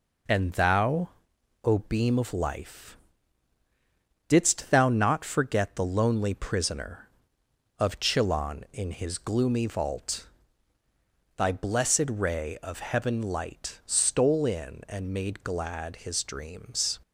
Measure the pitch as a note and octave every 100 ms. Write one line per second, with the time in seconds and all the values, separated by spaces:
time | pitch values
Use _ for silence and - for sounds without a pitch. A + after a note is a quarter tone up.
0 | _ _ - G2+ F#2 F2+ F2 F#2+ A2+ D#3+
1 | F3+ _ _ _ _ _ - G#2+ - A2
2 | A#2 B2 A#2+ F#2 D#2 - - - - -
3 | _ _ _ _ _ _ _ _ _ _
4 | _ _ _ D#3+ - - - C3+ C3 A2+
5 | G#2 D#3 - - C3+ G#2 G2 - F#2 F#2+
6 | A#2 A2+ G#2 F#2+ - G2 - C#2+ A1 F2
7 | - _ _ _ _ _ _ _ G#2 -
8 | - C#3 G#2 D#2 D2 C#2+ - - F#2 -
9 | F2 F2+ - A2+ B2+ A#2 A#2 - C#2+ C2
10 | - - - _ _ _ _ _ _ _
11 | _ _ _ - F#2+ F#2 G2+ A#2 B2+ -
12 | C#3+ G#2 F#2 E2 D#2 - F#2 F2+ - A#2+
13 | B2 A#2 G#2+ E2+ F2 - - - - -
14 | - - C3 D#3 C#3+ E2+ C#2 D2+ - G2+
15 | F#2+ F#2+ F#2+ G#2 - F2 E2 E2+ E2 F2
16 | F2+ E2+ - C2+ D#2 F2+ - - - -
17 | _